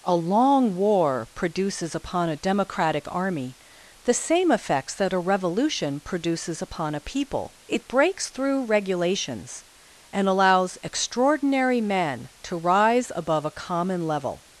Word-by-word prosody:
A 180 Hz, -, +2 dB
long 225 Hz, +6 st, +4 dB
war 170 Hz, -, +2 dB
produces 180 Hz, -1 st, -3 dB
upon 170 Hz, +1 st, -2 dB
a 155 Hz, -, -2 dB
democratic 175 Hz, -3 st, -1 dB
army 165 Hz, -9 st, -4 dB, 0.5 s
the 245 Hz, -, +4 dB
same 325 Hz, +7 st, +3 dB
effects 140 Hz, -10 st, 0 dB
that 190 Hz, -2 st, -1 dB
a 185 Hz, -, +1 dB
revolution 185 Hz, -, 0 dB
produces 165 Hz, 0 st, -4 dB
upon 160 Hz, -5 st, -5 dB
a -, -, -5 dB
people; 275 Hz, -, -5 dB
it -, -, -3 dB
breaks 290 Hz, -, +2 dB
through 270 Hz, 0 st, -1 dB
regulations, 195 Hz, -4 st, -1 dB, 0.5 s
and 195 Hz, -1 st, 0 dB
allows 190 Hz, -1 st, +4 dB
extraordinary 265 Hz, -1 st, +2 dB
men 180 Hz, -, -2 dB
to 180 Hz, -, -6 dB
rise 210 Hz, +8 st, +4 dB
above 160 Hz, -3 st, -1 dB
a 155 Hz, -, -3 dB
common 175 Hz, +1 st, -3 dB
level. 150 Hz, -4 st, -4 dB
185 Hz, 130 wpm, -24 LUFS, 165-230 Hz, 0.5 s, long